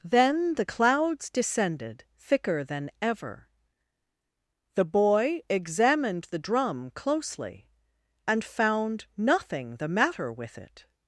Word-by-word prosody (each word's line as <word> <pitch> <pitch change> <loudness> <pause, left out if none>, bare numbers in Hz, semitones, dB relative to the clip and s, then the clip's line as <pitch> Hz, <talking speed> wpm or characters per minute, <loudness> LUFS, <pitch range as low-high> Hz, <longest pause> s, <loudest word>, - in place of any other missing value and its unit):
Then 275 - +4
the 220 - 0
clouds 280 - +2
descended 160 - -2
thicker 190 - 0
than 145 +1 -7
ever. 225 0 -4 1.3
The 190 - +3
boy 210 - +3
examined 195 - +2
the 170 - -4
drum 155 - -2
closely, 300 +2 -5 0.6
and 220 0 +1
found 220 -1 0
nothing 200 - 0
the 150 +4 -5
matter 245 - +1
with 115 0 -12
it. - - -19
215 Hz, 110 wpm, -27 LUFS, 160-260 Hz, 1.3 s, Then